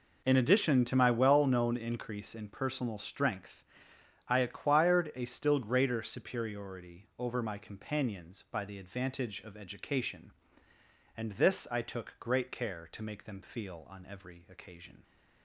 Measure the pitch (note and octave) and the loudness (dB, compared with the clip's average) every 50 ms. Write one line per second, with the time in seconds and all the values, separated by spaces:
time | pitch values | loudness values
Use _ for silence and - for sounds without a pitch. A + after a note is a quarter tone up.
0 | _ _ _ _ _ C3 C3 C3 B2 B2 C3+ - - - C#3+ B2+ B2 - C3 C3 | _ _ _ _ _ 6 6 6 8 6 4 4 6 4 4 4 4 4 4 6
1 | B2+ B2 A#2+ A2+ B2+ C3+ C#3+ D3 D3 C3+ B2+ A#2+ A#2+ A#2+ A#2+ A#2+ A2+ A#2 A#2 A2+ | 6 6 6 6 6 8 8 6 6 4 4 4 4 2 0 0 -2 -4 -4 -4
2 | - - G#2 G#2 G#2 - - A2+ G#2+ G2+ - - C3+ C3 - - B2+ A#2 A2 G#2 | -6 -6 -8 -6 -6 -8 -8 -8 -10 -10 -4 -4 -2 -2 -2 -2 -4 -4 -4 -6
3 | - - - - C#3+ B2+ G2 F#2+ - - - - _ _ _ - - - - - | -8 -10 -4 0 0 0 0 -2 -12 -18 -20 -20 _ _ _ -20 -20 -20 -20 -20
4 | - _ _ _ _ - B2 C3 B2+ A#2+ - - - C#3+ C#3+ D3+ E3 F3+ F3+ F3+ | -20 _ _ _ _ 0 2 2 2 0 -4 -4 2 4 6 6 6 6 4 2
5 | E3 - - B2+ B2 - - - - D3 D3 C#3 A2+ G#2 A#2+ B2+ C3+ B2+ B2 A2+ | 2 0 -4 -6 -6 -4 -6 -2 2 2 2 2 2 2 2 2 4 2 0 -2
6 | A2 - - - - - - A#2+ A2+ A2 G#2 G#2 G2+ G2 F#2+ F2+ F2 F2 F2 F2 | -4 -6 -8 -8 -8 -6 -4 -4 -4 -4 -4 -6 -8 -8 -10 -10 -10 -12 -16 -16
7 | G#2 _ _ - B2 B2 A2+ B2 A#2 A2+ G#2 G2+ - - G#2 F2+ - - D3 D3+ | -18 _ _ -4 -4 0 0 0 0 0 -4 -6 -8 -10 -12 -12 -6 -4 0 0
8 | C#3 A#2+ G2+ F#2 E2 E2+ G2 - - _ - G#2+ G2+ G2 G2+ G2 F#2 F#2 - B2 | 0 0 -2 -4 -10 -12 -14 -14 -14 _ -4 -4 -4 -4 -8 -10 -10 -8 -4 -2
9 | C3 C3+ - - B2+ A2 G2+ - - A2 G2 G#2+ G#2 - G#2 F#2+ - - C#3+ C3+ | -2 -2 0 -2 -4 -4 -4 -8 -10 -12 -12 -12 -12 -12 -12 -12 -4 -2 0 0
10 | A#2+ - - E2+ - - - _ _ _ _ - _ _ _ _ _ _ _ _ | 0 -2 -8 -8 -16 -20 -20 _ _ _ _ -20 _ _ _ _ _ _ _ _
11 | _ _ _ - A2+ A2 G2+ G#2+ C#3+ F#3 F#3+ - - - A#2+ A#2+ A#2 - - A#2+ | _ _ _ -6 -4 -4 2 4 4 6 6 2 -4 -2 -2 -2 -2 -2 -6 -6
12 | G#2+ - - _ - A#2 B2 C3 B2+ - - - B2 G#2+ F2+ E2 E2 - - - | -6 -8 -14 _ -2 0 0 0 0 -4 -6 -4 -4 -4 -4 -8 -12 -14 -10 -8
13 | A2 G#2+ G#2+ G2+ - - G2+ F#2+ - - - A#2+ G#2 F#2+ F2 E2 D2 - F#2+ F#2 | -6 -6 -8 -8 -10 -12 -12 -12 -12 -8 -8 -6 -6 -6 -8 -10 -12 -14 -14 -14
14 | F2+ D2 G2+ F#2+ - F#2 F2 F2 E2+ - F2+ - - - F2 E2 - - E2 - | -12 -12 -14 -12 -12 -16 -16 -16 -18 -18 -18 -16 -16 -16 -16 -16 -16 -18 -18 -20
15 | - _ _ _ _ _ _ _ | -20 _ _ _ _ _ _ _